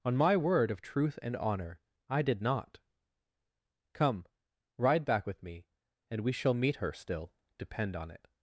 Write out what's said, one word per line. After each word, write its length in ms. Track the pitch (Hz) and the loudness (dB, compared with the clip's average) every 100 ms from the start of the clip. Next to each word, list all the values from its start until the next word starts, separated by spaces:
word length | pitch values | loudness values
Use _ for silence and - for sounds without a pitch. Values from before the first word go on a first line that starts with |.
"On 140 | 123 127 | 2 4
my 180 | 160 | 4
word 360 | 196 156 175 113 | 4 4 4 2
of 100 | 104 | 0
truth 380 | - 139 151 - | -2 0 0 -2
and 140 | 120 | -6
honor, 440 | - 110 98 85 85 _ _ _ | -2 -2 -2 -4 -10 _ _ _
I 140 | 139 | 0
did 180 | 135 107 | 0 0
not. 380 | 110 131 - - _ _ _ _ _ _ _ _ _ _ _ | 0 -2 -4 -20 _ _ _ _ _ _ _ _ _ _ _
Come, 320 | - 147 101 - _ _ _ _ | 0 0 0 -8 _ _ _ _
ride 300 | - 123 160 | 0 2 2
back 220 | 143 110 | 2 0
with 180 | 101 - | -2 -8
me, 240 | 90 85 - _ _ _ _ | -12 -14 -18 _ _ _ _
and 120 | 110 | -2
we 100 | 113 | -2
shall 220 | 127 139 | 0 0
meet 240 | 120 131 - | 2 0 0
her 160 | 85 | -6
still, 400 | - - 82 80 _ _ - | -6 -6 -6 -6 _ _ -14
depend 400 | 98 - 104 87 | -10 -6 -4 -4
on 120 | 82 | -10
it. 200 | 85 _ _ | -14 _ _